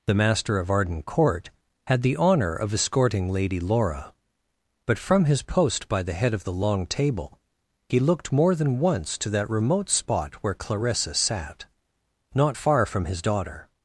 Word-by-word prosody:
The 110 - +3
master 110 +1 +2
of 95 -1 -4
Arden 90 -5 -1
Court - - 0 0.4
had 130 -2 +2
the 130 +1 +1
honour 170 - +3
of 105 +3 -4
escorting 110 -4 +1
Lady 95 -1 -2
Laura; 90 -5 -2 0.7
but - - +1
from 190 -1 +3
his 145 -5 +2
post 180 -5 0
by 95 - -1
the 95 - -5
head 125 -2 0
of 100 -4 -5
the 95 - -6
long 95 0 -1
table 140 +8 -3 0.5
he 125 - +2
looked 160 +3 0
more 160 +7 +4
than 140 -7 0
once 165 - 0
to 110 - -3
that 105 +1 -1
remote 120 - 0
spot - - 0
where - - -4
Clarissa 110 +1 -2
sat, - - -1 0.7
not 140 -2 +2
far 150 +3 +3
from 95 -4 -4
his 95 -3 -5
daughter. 100 -3 -4
110 Hz, 175 wpm, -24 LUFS, 95-140 Hz, 0.7 s, more